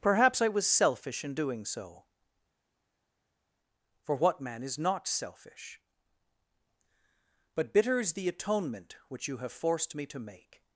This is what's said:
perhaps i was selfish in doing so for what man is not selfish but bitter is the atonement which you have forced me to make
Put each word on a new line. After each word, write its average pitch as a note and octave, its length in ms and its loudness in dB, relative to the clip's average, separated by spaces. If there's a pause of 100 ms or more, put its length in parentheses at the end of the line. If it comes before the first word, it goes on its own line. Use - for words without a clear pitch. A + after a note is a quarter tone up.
perhaps A3 400 6
i A3+ 60 4
was G3+ 180 0
selfish C#3 580 2
in C#3+ 120 -6
doing C3 280 -2
so F#2+ 420 -10 (2000)
for D3+ 140 0
what E3 260 4
man A#2+ 220 -6
is C3+ 160 -8
not F3 280 -2
selfish - 720 -8 (1700)
but D3+ 180 0
bitter A#3+ 280 4
is G#3+ 140 -2
the F#3 140 -4
atonement F3 680 -2 (140)
which - 180 -8
you C#3 100 -4
have A#2+ 160 -8
forced E3 420 -2
me D3 120 -6
to C#3+ 120 -12
make G#2 440 -14 (140)